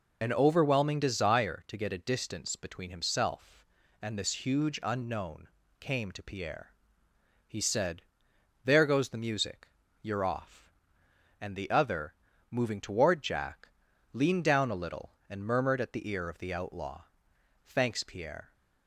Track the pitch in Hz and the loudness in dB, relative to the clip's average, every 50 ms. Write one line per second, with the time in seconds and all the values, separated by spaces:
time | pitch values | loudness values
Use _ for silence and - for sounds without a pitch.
0 | _ _ _ _ 113 120 120 - 139 151 156 175 156 143 139 139 143 147 147 147 | _ _ _ _ -2 0 2 4 4 6 6 6 4 6 4 4 4 2 0 0
1 | 147 135 110 - 110 101 113 123 117 90 - - - - - 104 107 101 95 90 | 0 0 2 2 4 6 6 4 4 0 -4 -8 -12 -14 -8 -6 -4 -4 -4 -4
2 | _ - 127 123 - - 101 87 - - - - - - - - 92 90 92 87 | _ -2 -2 -2 -2 -8 -8 -10 -8 -10 -10 -10 -10 -14 -10 -10 -10 -10 -8 -6
3 | - - - 131 117 90 - - - - - - _ _ _ _ _ _ _ _ | -4 -2 0 0 0 0 -2 -6 -14 -20 -20 -20 _ _ _ _ _ _ _ _
4 | - 110 113 101 - - - - - 131 135 143 151 156 147 - - 101 120 127 | -8 -6 -4 -2 -2 -4 -4 -2 -2 0 2 2 2 0 -2 -2 -4 -4 -4 -4
5 | 120 117 117 107 95 82 78 80 80 - _ _ _ _ _ _ - - 135 127 | -4 -4 -4 -4 -4 -6 -8 -14 -18 -20 _ _ _ _ _ _ -6 -4 -2 -2
6 | 110 92 - - - - 101 95 87 78 - - - - _ _ _ _ _ _ | -2 -6 -8 -12 -12 -10 -8 -6 -6 -6 -8 -10 -12 -18 _ _ _ _ _ _
7 | _ _ _ _ _ _ _ _ _ _ - 107 - - - 117 95 87 85 - | _ _ _ _ _ _ _ _ _ _ -6 -4 -2 0 0 0 0 -2 -4 -8
8 | _ _ _ _ _ _ _ _ _ _ _ _ _ 127 143 156 156 139 143 139 | _ _ _ _ _ _ _ _ _ _ _ _ _ 6 6 6 6 6 4 2
9 | 131 - - 113 113 113 110 101 - - - _ - _ _ _ _ _ _ _ | 2 0 -4 -6 -4 -4 -2 -2 -2 -4 -4 _ -20 _ _ _ _ _ _ _
10 | - 107 104 101 95 92 78 - - - - - - _ _ _ _ _ _ _ | -4 -2 0 2 2 0 0 -2 -8 -14 -20 -20 -20 _ _ _ _ _ _ _
11 | _ _ _ _ _ _ _ _ 104 104 98 98 98 - 113 143 156 113 95 80 | _ _ _ _ _ _ _ _ -10 -8 -6 -6 -2 2 2 2 2 2 -2 -4
12 | 76 80 _ _ _ _ _ _ _ _ 117 120 120 107 107 101 - - 101 107 | -4 -8 _ _ _ _ _ _ _ _ -2 -2 0 0 -2 -6 -4 -2 4 4
13 | 135 170 180 151 - - 87 73 71 67 - _ - _ _ _ _ _ _ _ | 6 6 6 2 -2 -4 -2 -2 -4 -6 -10 _ -20 _ _ _ _ _ _ _
14 | _ _ - 117 139 170 185 180 156 156 143 139 139 123 104 90 85 82 - - | _ _ 0 2 2 4 4 4 4 4 4 4 4 0 -2 -4 -4 -6 -6 -8
15 | - - _ _ _ _ 104 98 101 107 120 127 131 135 131 123 117 - - 113 | -10 -14 _ _ _ _ -10 -6 -2 0 2 2 4 2 2 0 -2 -4 -4 -6
16 | - 104 101 92 87 85 80 - - 92 90 87 92 - - 87 76 67 69 85 | -4 -2 -2 -2 -2 -4 -6 -6 -6 -4 -4 -4 -4 -6 -6 -6 -6 -6 -8 -10
17 | - _ _ _ _ _ _ _ _ _ _ _ _ - - 139 127 120 - - | -18 _ _ _ _ _ _ _ _ _ _ _ _ -4 0 0 0 0 -2 -6
18 | - - - 87 82 76 78 82 - _ _ _ _ _ _ _ _ | -8 -8 -10 -10 -10 -10 -10 -12 -14 _ _ _ _ _ _ _ _